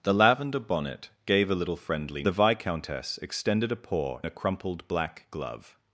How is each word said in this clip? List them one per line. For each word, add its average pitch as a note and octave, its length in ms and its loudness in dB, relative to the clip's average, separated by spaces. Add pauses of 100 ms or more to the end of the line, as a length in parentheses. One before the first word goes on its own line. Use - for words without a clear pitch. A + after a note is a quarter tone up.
The G2 120 4
lavender B2 440 6
bonnet D#2 500 -4 (180)
gave G2 240 4
a F#2+ 40 4
little F2 220 -2
friendly D2 480 -4
the G2 60 4
Viscountess F2+ 880 0
extended A2 520 -2
a A#2 40 -2
paw C#2 500 -4
a E2 60 -6
crumpled F#2 560 -4
black E2 460 -4
glove. A#1+ 440 -10 (160)